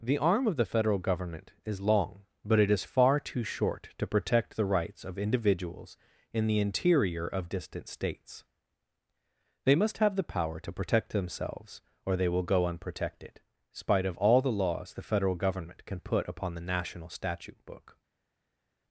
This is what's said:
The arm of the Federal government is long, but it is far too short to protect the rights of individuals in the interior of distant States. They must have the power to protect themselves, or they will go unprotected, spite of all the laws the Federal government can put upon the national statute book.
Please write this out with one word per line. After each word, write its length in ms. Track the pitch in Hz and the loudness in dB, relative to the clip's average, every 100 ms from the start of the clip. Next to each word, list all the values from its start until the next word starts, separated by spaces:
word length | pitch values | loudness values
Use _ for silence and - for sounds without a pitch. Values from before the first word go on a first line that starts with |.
The 140 | 117 143 | 0 2
arm 300 | 151 214 254 | 2 2 0
of 80 | |
the 100 | 143 | 0
Federal 340 | 110 113 107 101 | 0 2 2 2
government 540 | 95 90 87 82 - _ - | 0 0 -2 -8 -12 _ -8
is 160 | 98 | -2
long, 420 | 101 107 80 98 - _ | 2 2 2 -6 -20 _
but 160 | 104 110 | 2 4
it 120 | 101 | 6
is 160 | 101 - | 4 2
far 340 | - 127 143 | 4 4 4
too 240 | - 123 | -2 -6
short 460 | 110 - 98 - - - | -6 -2 -2 -2 -12 -8
to 80 | 104 | -2
protect 500 | 107 - 117 - - | 0 2 0 0 -2
the 80 | |
rights 400 | 98 95 85 - | 2 2 0 -8
of 140 | 92 90 | -10 -4
individuals 800 | 104 120 107 90 87 92 92 - _ _ _ | 0 2 4 2 -2 -8 -16 -18 _ _ _
in 140 | 113 110 | -2 2
the 120 | 107 | 2
interior 680 | 104 - 180 160 98 85 82 | 2 0 2 4 2 -2 -2
of 240 | 95 87 | -4 -4
distant 400 | 95 - 90 - | -6 -6 -10 -10
States. 560 | - 92 - - - _ _ _ _ _ _ _ _ _ _ _ _ | -4 -4 -4 -14 -20 _ _ _ _ _ _ _ _ _ _ _ _
They 100 | - | 2
must 240 | 147 214 - | 4 2 2
have 160 | 208 | 0
the 160 | 190 - | 0 -4
power 300 | 98 80 82 | -2 -2 -4
to 120 | - | -8
protect 380 | 85 95 113 - | -6 0 0 2
themselves, 680 | 104 92 - - - 110 - _ _ | -4 -4 -4 -6 -6 -14 -20 _ _
or 100 | - | -2
they 140 | 92 90 | 0 2
will 140 | 90 | 0
go 240 | 87 95 87 | 2 2 2
unprotected, 720 | 85 - - 85 _ - - _ _ _ | -2 -8 -6 -8 _ -18 -18 _ _ _
spite 320 | - - 98 | -10 0 2
of 140 | 92 87 | 2 0
all 240 | 104 123 | 4 4
the 100 | 131 | 4
laws 400 | 104 92 82 80 | 0 -2 -2 -8
the 160 | - - | -12 -2
Federal 260 | 104 95 | 0 0
government 520 | 90 95 92 82 - - | 0 -2 -2 -10 -16 -10
can 140 | 90 | -10
put 280 | - 110 - | -2 -2 -2
upon 240 | - 90 | -6 -6
the 140 | 85 87 | -6 -4
national 420 | 90 87 87 82 | -4 -4 -10 -12
statute 560 | - 90 87 - - | -8 -6 -6 -10 -18
book. 320 | - - - _ _ _ _ _ _ _ _ _ _ | -16 -16 -18 _ _ _ _ _ _ _ _ _ _